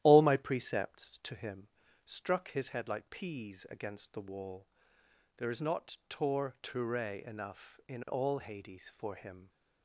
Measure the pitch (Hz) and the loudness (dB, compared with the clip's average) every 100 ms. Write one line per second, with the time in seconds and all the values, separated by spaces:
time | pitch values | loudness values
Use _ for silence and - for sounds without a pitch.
0 | 151 151 156 139 - 127 - 107 - - | 12 12 12 4 2 -4 0 -2 -2 -8
1 | - - - 117 110 98 101 _ _ _ | -16 -12 -12 -8 -8 -10 -16 _ _ _
2 | - - - 180 - 139 123 127 117 107 | -14 -10 0 -2 0 -6 -4 -6 -4 -6
3 | - - 185 143 104 95 - - 107 101 | -6 -10 -8 -6 -8 -12 -14 -10 -8 -8
4 | - - 98 98 95 95 - _ _ _ | -10 -10 -8 -8 -8 -12 -16 _ _ _
5 | _ _ _ - 120 117 156 170 - - | _ _ _ -6 -4 -2 -2 -2 -6 -14
6 | _ - 143 139 139 - - 123 117 120 | _ -2 0 0 -2 -6 -8 -4 -2 -2
7 | 110 98 - 107 101 101 - - - 123 | -2 -6 -10 -8 -8 -10 -20 -20 -14 -10
8 | 120 131 139 139 - 101 98 92 - - | -6 -2 0 -2 -6 -12 -12 -16 -16 -8
9 | 107 95 104 92 95 _ _ _ | -8 -8 -12 -16 -20 _ _ _